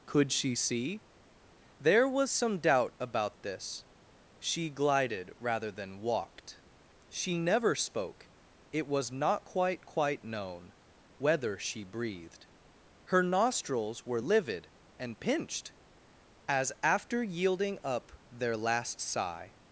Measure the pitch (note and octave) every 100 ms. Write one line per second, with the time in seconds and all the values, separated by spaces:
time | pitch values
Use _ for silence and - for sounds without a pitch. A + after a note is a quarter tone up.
0 | - D3 C#3 - C#3 A#2+ - A#2+ C3 G#3+
1 | - - - - - - - - C#3+ G#3
2 | C4+ C4 C#4 - A#3 F#3+ D#3 C3 A2+ -
3 | B2 A2+ G#2 - G#2 F#2 - - - -
4 | - - - - - E3 D#3+ C3+ C#3+ C#3
5 | C3 G2+ F#2 - A#2+ A2+ A2 G2 G2 G2
6 | A2 G#2+ E2 - - - - - - -
7 | - - - E3+ E3+ A3+ A3+ C#3+ - -
8 | F2+ - - - - - - D3+ C#3+ C#3
9 | A#2+ C3 D3+ G#3 - F#3+ F#3 F#3 - -
10 | D3 C#3+ A2 A2 F#2+ F2 F2+ - - -
11 | - - C#3 D#3+ A#2+ F#2+ - A2 F#2 G#2+
12 | A#2 F#2 E2 - - - - - - -
13 | - F#3 F3+ F#3 A#3 - - B2+ G#2+ A#2
14 | A#2+ A#2+ C3 A3 C3 F2+ - - - -
15 | B2 A2+ F#3+ D#4+ - - - - - -
16 | - - - - - C3+ C3+ - D#3 G3
17 | - A#3+ A3+ E3+ F#3 F#3 G3+ G3 C#3 A#2+
18 | - - - A#2+ A#2+ A2+ A2+ A#2 A2+ -
19 | - A#2+ F#2 E2+ F#2 - -